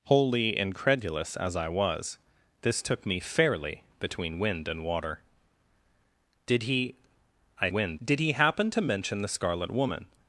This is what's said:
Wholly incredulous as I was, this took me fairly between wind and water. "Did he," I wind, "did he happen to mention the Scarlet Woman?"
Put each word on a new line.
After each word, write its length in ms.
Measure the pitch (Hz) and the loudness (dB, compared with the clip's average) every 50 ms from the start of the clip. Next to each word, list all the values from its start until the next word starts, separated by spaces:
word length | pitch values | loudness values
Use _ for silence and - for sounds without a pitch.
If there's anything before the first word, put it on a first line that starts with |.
| _ | _
Wholly 520 | - 143 139 139 131 123 120 113 110 - | 6 6 6 6 4 2 2 2 2 2
incredulous 800 | - 98 95 92 - - 135 139 131 107 87 78 76 78 - - | 0 -2 -2 -2 0 2 2 2 2 0 -4 -4 -4 -4 -4 -4
as 180 | - 90 92 87 | -4 -2 -2 -2
I 140 | 87 82 80 | -2 -2 -2
was, 480 | 85 95 101 - 80 78 - - - _ _ _ _ _ _ _ _ _ | 0 2 2 2 0 -2 -6 -10 -12 _ _ _ _ _ _ _ _ _
this 200 | - 120 113 - | -2 0 0 0
took 240 | - - 131 - - | -2 -2 -4 -2 -2
me 140 | 104 92 90 | -4 -2 -2
fairly 640 | - - - - 160 156 110 80 73 76 78 - _ _ _ _ | -4 0 2 4 4 4 2 -2 -4 -8 -8 -10 _ _ _ _
between 400 | - 101 - - 90 82 80 85 | -6 -6 -4 -4 -4 -4 -2 -2
wind 280 | 104 110 95 80 78 | -2 0 -2 -2 -4
and 160 | 82 80 80 80 | -6 -6 -4 -4
water. 380 | 82 85 82 80 80 78 - _ _ _ _ _ _ _ _ _ _ _ _ _ _ _ _ _ _ _ _ _ _ _ _ _ | -2 -2 -2 -2 -4 -8 -8 _ _ _ _ _ _ _ _ _ _ _ _ _ _ _ _ _ _ _ _ _ _ _ _ _
"Did 160 | - 123 120 110 | 0 0 2 2
he," 320 | 131 135 127 127 120 - _ _ _ _ _ _ _ _ _ _ _ _ - | 0 -2 -2 -2 -4 -8 _ _ _ _ _ _ _ _ _ _ _ _ -2
I 100 | 98 92 | -2 0
wind, 280 | 92 107 107 87 80 76 117 | 2 0 0 0 -2 -6 0
"did 160 | 131 143 139 | 0 0 2
he 140 | 160 156 135 | 2 0 2
happen 360 | - 151 151 - - 208 220 | 4 4 2 4 2 -2 0
to 100 | - 226 | 0 0
mention 400 | 214 156 104 98 - - 107 101 | 0 0 0 0 -2 -4 -2 -2
the 80 | 101 101 | -2 -4
Scarlet 420 | - - - 90 85 87 87 - | -4 -2 -2 -2 0 -2 -4 -2
Woman?" 360 | 113 120 139 120 82 - - - _ _ _ | 0 0 0 0 -2 -6 -8 -14 _ _ _